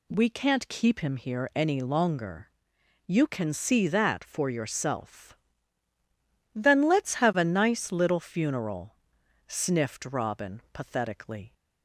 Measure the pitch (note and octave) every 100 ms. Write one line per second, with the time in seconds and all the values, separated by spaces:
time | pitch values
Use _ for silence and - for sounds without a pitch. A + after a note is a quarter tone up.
0 | _ F3 A#3 - C#4 C4+ - - A3+ -
1 | C#3+ C3+ C3+ B2 B2+ - D#3 C3+ B2+ D3+
2 | F3 D3 G#2 E2 - _ _ _ _ _
3 | - G3 D4+ - D#3 D3+ - B3 F3+ F#3
4 | G3+ G2 - - C3+ A#2 A2 - D3+ A2+
5 | - - - - _ _ _ _ _ _
6 | _ _ _ _ _ G#3+ B3 C#4 D4+ F#4+
7 | - - A#3 F#3 E3+ F#3+ A3 A#3 - F3
8 | F3 F3 - F3 D#3 C3 A2 F#2 F#2+ _
9 | _ _ _ _ _ - - F3 C3+ -
10 | B2+ C3 A2 G#2 G2+ G2+ _ - - C3
11 | A#2 G2+ - G#2+ G2+ _ _ _